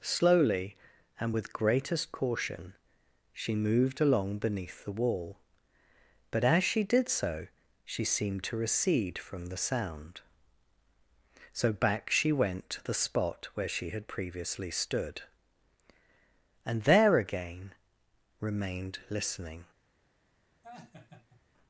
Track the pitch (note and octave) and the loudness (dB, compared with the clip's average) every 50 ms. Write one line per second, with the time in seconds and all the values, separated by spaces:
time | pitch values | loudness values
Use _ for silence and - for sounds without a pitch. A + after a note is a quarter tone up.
0 | - - - - E3+ F3 F3+ F3 D3+ A2+ G2+ F#2 F#2 G2 - - - - - _ | -6 -6 -2 2 6 6 6 6 6 4 2 0 -2 -6 -12 -18 -20 -20 -20 _
1 | _ _ _ - A#2 A2+ A2 A2+ G#2 - - - A2 G#2+ A#2+ C3+ C3+ - F3 D#3 | _ _ _ -6 -4 0 0 -2 -2 -4 -4 0 2 4 4 2 0 0 -4 -4
2 | - - - - C3+ B2 A#2+ - - - G2+ - F2+ F2+ - _ _ _ _ _ | -4 -6 -4 -2 -2 -2 0 -2 -4 -6 -6 -10 -10 -14 -16 _ _ _ _ _
3 | _ _ _ _ _ _ _ - - - A2 G#2+ G#2+ G#2+ A2 A#2+ B2+ C3 C3 - | _ _ _ _ _ _ _ -8 -4 -2 0 2 2 4 4 4 4 2 2 2
4 | D#3 D3 C3 G#2 F#2+ G2 G2+ G2+ - A2+ G#2 G2 F2+ F2 - - - G#2 G2 G#2 | 4 4 4 4 2 0 -2 -2 -2 -2 -2 -2 -6 -8 -12 -10 -8 -8 -2 0
5 | A#2+ B2 G#2+ F2+ E2+ F2 G2 _ _ _ _ _ _ _ _ _ _ _ _ _ | 0 0 0 -2 -4 -8 -12 _ _ _ _ _ _ _ _ _ _ _ _ _
6 | _ _ _ _ _ _ - A#2 G#2+ B2+ D3+ F#3 F3+ - - A3 G#3 G3+ A#3+ B3+ | _ _ _ _ _ _ -2 2 4 6 6 4 4 2 0 0 2 4 4 2
7 | B3 - - - - F2+ D#2 D#2 E2+ - _ _ _ _ _ _ _ - - - | 4 2 -2 -2 -2 -2 -4 -6 -8 -12 _ _ _ _ _ _ _ -10 -4 -4
8 | A2 - - - G#2+ G2+ G2 F#2+ - - - A2+ A2+ G#2+ - - - F#3+ E3 B2+ | -2 -2 0 -2 -2 -2 -2 -4 -6 -6 -4 -4 -2 -2 -2 0 2 2 2 2
9 | G2+ F2+ F2+ - - - - F2+ F2 F2 F#2 F#2 - - C3 A#2+ G#2+ F2 D#2+ D2+ | 2 -2 -4 -10 -12 -10 -10 -8 -8 -8 -6 -4 -2 -2 0 -2 -2 -4 -6 -8
10 | D2+ E2 F2+ - _ _ _ _ _ _ _ _ _ _ _ _ _ _ _ _ | -12 -14 -16 -18 _ _ _ _ _ _ _ _ _ _ _ _ _ _ _ _
11 | _ _ _ _ _ _ _ - - - _ - - A2+ G#2+ - - G#2+ G2+ A2 | _ _ _ _ _ _ _ -20 -20 -14 _ 0 0 0 2 4 2 2 2 0
12 | - - - - - D#3 D3+ C#3 A#2 F#2+ F2+ F#2 - _ - - _ - A2 - | -2 -2 0 2 2 2 4 4 2 2 0 -6 -8 _ -12 -10 _ -4 -2 -2
13 | - - _ B2 F#2+ F2 - - - - _ - G2 F2+ - - - E2 F#2 A2 | -4 0 _ 0 0 0 -2 -6 -14 -10 _ -6 -4 -4 -4 -4 -6 -4 -6 -8
14 | G#2+ - - - F#2+ F2+ F2 F2+ E2+ - - - G2 F2 - - - - - A2+ | -8 -6 -6 -6 -6 -6 -6 -8 -6 -6 -6 -6 -6 -6 -4 -4 -4 -2 -2 -2
15 | F2 D2+ - - - - _ _ _ _ _ _ _ _ _ _ _ - _ _ | -2 -4 -8 -12 -16 -16 _ _ _ _ _ _ _ _ _ _ _ -20 _ _
16 | _ _ _ _ _ _ _ _ _ _ _ _ _ - A#2 A2+ G#2 C3 E3+ G#3 | _ _ _ _ _ _ _ _ _ _ _ _ _ -2 -2 2 6 8 8 8
17 | A3 G#3+ F3+ B2+ G2 - - F2+ F2+ E2+ F2 F2+ F#2+ G2 - _ _ _ _ _ | 8 8 6 6 4 0 -4 -6 -6 -8 -10 -12 -12 -14 -16 _ _ _ _ _
18 | _ _ _ _ _ _ _ _ G#2+ G#2+ G#2 G#2 G2+ F#2+ F#2 F#2 F#2 F#2+ F#2 - | _ _ _ _ _ _ _ _ -6 -4 -2 -2 -2 -4 -4 -6 -6 -8 -10 -12
19 | - - G#2 G#2 - - - - F2 D#2+ D#2+ E2+ F2 _ _ _ _ _ _ _ | -10 -6 -6 -4 -4 -4 -6 -8 -10 -10 -12 -14 -16 _ _ _ _ _ _ _
20 | _ _ _ _ _ _ _ _ _ _ _ _ _ A#3 A#3+ - - - _ C#3+ | _ _ _ _ _ _ _ _ _ _ _ _ _ -18 -18 -18 -18 -20 _ -20
21 | A#2 _ - A#2+ _ _ _ _ _ _ _ _ _ | -20 _ -20 -20 _ _ _ _ _ _ _ _ _